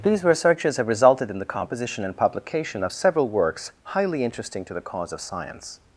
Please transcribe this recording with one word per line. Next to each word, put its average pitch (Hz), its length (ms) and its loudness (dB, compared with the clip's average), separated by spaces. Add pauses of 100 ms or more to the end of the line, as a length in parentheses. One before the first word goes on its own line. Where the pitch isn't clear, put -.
These 208 200 2
researches 165 540 4
have 117 100 -2
resulted 123 420 6
in 98 80 -6
the 98 80 -4
composition 117 580 -6
and 95 140 -4
publication 110 680 -2
of 92 80 -2
several 160 380 2
works 95 460 0 (100)
highly 180 400 -2
interesting 110 420 -6
to - 80 -14
the 87 60 -6
cause 87 320 -8
of 78 100 -10
science. - 600 -12 (160)